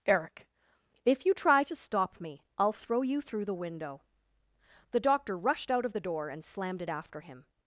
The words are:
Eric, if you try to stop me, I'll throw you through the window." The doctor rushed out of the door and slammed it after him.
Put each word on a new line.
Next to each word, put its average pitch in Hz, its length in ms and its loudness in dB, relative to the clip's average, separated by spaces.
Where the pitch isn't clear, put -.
Eric, - 440 0
if 269 200 4
you 381 80 6
try 285 300 4
to 302 120 -6
stop - 440 -2
me, 156 220 -10
I'll 208 140 4
throw 233 300 -2
you 269 180 0
through 214 240 -6
the 196 100 -4
window." 165 480 -8
The 240 80 2
doctor 262 380 2
rushed 226 320 -2
out 247 160 2
of 208 80 -4
the 208 80 -4
door 156 300 -4
and 151 140 -8
slammed 185 380 -4
it 165 60 -6
after 156 320 -8
him. 135 260 -18